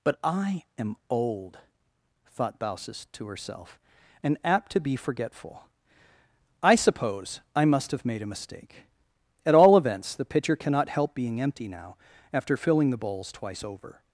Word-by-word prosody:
"But 145 - 0
I 190 0 -2
am 110 -3 -6
old," 115 -7 -4 0.7
thought - - -6
Baucis - - -8
to - - -12
herself, - - -13 0.4
"and 145 +1 0
apt 190 +4 +1
to 195 - +2
be 140 -4 -3
forgetful 120 - -8 1.0
I - - +8
suppose 100 -2 -1 0.2
I 150 - +4
must 140 -2 +3
have 145 - -5
made 115 -3 -4
a - - -8
mistake. 105 -1 -13 0.6
At 155 0 +5
all 190 +4 +11
events, 100 - -1
the 135 - -6
pitcher 155 0 0
cannot 145 0 0
help 145 0 -2
being 120 -2 -5
empty 130 -6 -4
now, 90 0 -15 0.4
after - - -1
filling 155 -4 +3
the 125 - -2
bowls 100 -3 -8
twice 95 -1 -11
over." 100 -2 -14
130 Hz, 155 wpm, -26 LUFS, 105-150 Hz, 1.0 s, all